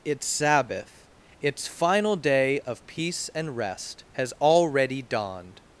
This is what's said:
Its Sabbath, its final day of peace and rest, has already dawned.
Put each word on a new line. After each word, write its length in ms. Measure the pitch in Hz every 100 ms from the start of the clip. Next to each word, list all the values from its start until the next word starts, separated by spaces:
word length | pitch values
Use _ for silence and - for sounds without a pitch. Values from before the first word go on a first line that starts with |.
Its 220 | 156 143 -
Sabbath, 800 | - 151 147 127 117 - - - - _ -
its 280 | 143 - -
final 480 | - 170 202 208
day 440 | 196 143 135 135 139
of 240 | - 113 -
peace 420 | - 170 175 -
and 260 | 156 160
rest, 500 | 120 104 - - - -
has 200 | - 127 -
already 600 | 147 170 165 139 131 135
dawned. 600 | 123 117 101 92 90 104 _ _